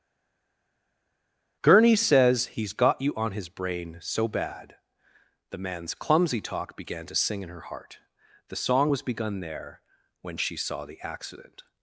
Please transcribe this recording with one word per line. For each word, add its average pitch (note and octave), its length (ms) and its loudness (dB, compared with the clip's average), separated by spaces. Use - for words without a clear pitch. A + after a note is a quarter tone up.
"Gurney A3 360 8
says B2+ 500 4
he's G#2+ 240 -4
got C3 300 2
you C#3 160 0
on A2 160 -2
his F#2+ 160 -6
brain F2 520 -6
so - 280 -2
bad" E2 480 -6
The F#2+ 60 -8
man's F2+ 360 -6
clumsy D3+ 460 2
talk F2+ 380 -8
began E2+ 300 -10
to - 100 -8
sing G2+ 240 -4
in F2+ 80 -8
her E2+ 180 -12
heart. - 360 -14
The - 80 -10
song C#3 360 0
was C#3 140 0
begun A2 340 -4
there D2+ 420 -10
when E2+ 160 -8
she E2 200 -4
saw D2 280 -6
the D2 180 -14
accident. - 600 -12